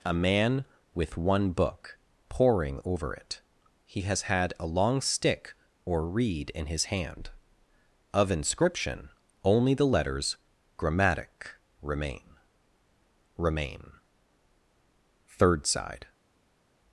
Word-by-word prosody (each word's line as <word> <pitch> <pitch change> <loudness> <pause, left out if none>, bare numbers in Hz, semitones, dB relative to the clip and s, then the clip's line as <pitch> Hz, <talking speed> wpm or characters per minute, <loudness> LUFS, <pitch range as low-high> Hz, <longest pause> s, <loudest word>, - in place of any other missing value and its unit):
A 90 - 0
man 105 +10 +3 0.3
with - - -3
one 100 +3 +2
book, 85 - -2 0.3
poring 90 - +2
over 90 -2 -4
it: - - -10 0.4
he - - -7
has 95 -2 0
had 90 -3 +1
a - - -6
long 95 +11 +2
stick 135 - +1 0.3
or 85 -2 -1
reed 95 -8 -1
in - - -6
his 80 -2 0
hand. 95 - -5 0.8
Of 100 0 +3
inscription 75 -7 0 0.3
only 120 +7 +5
the 145 - +4
letters 70 - +1 0.4
"GRAMMATIC" 85 +1 0 0.2
remain 75 -2 -6 1.0
remain. 80 -5 -3 1.4
Third 85 -5 +3
side. - - -1
90 Hz, 105 wpm, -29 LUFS, 80-100 Hz, 1.4 s, only